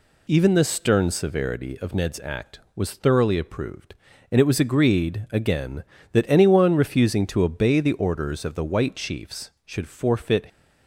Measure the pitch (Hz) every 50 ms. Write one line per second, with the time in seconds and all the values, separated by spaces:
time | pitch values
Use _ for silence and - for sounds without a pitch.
0 | _ _ _ _ _ - 143 165 170 196 190 175 156 - - - _ 123 107 98
1 | 92 87 - - - 78 73 76 67 64 60 62 64 65 67 - - 90 - 95
2 | 85 82 - - - 73 71 62 - _ - - _ _ _ - 98 - - _
3 | - 139 131 127 120 107 95 85 78 _ - - 73 57 - - _ _ - _
4 | _ _ _ _ _ _ 117 120 143 147 131 - 147 117 127 143 156 127 101 90
5 | 82 82 90 104 104 - - 110 110 107 87 73 67 64 67 73 - _ _ -
6 | _ _ - 113 - - 143 170 196 196 190 190 180 180 170 151 139 - - 131
7 | 120 110 104 104 98 - - 107 90 85 80 - 107 117 139 151 147 147 131 -
8 | 107 90 82 78 76 73 76 - - 80 73 - 80 78 92 107 131 - - -
9 | - - 82 64 - - - - - - _ _ _ - - - 85 - - -
10 | - 123 117 113 - - 117 101 - - _ _ _ _ _ _ _